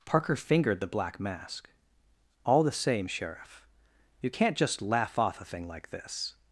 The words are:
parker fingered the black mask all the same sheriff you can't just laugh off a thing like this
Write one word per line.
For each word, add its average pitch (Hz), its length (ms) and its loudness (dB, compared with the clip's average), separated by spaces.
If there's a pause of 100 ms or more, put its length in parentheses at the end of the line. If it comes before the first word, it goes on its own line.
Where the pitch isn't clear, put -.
parker 160 300 2
fingered 131 440 2
the 92 80 -2
black 92 320 -4
mask 95 500 -8 (760)
all 143 200 6
the 147 80 4
same 110 340 0
sheriff - 640 -8 (520)
you 127 120 -2
can't 202 280 2
just - 240 0
laugh 117 380 0
off 104 220 0
a 95 40 -14
thing 87 220 -8
like 82 240 -14
this - 460 -10 (160)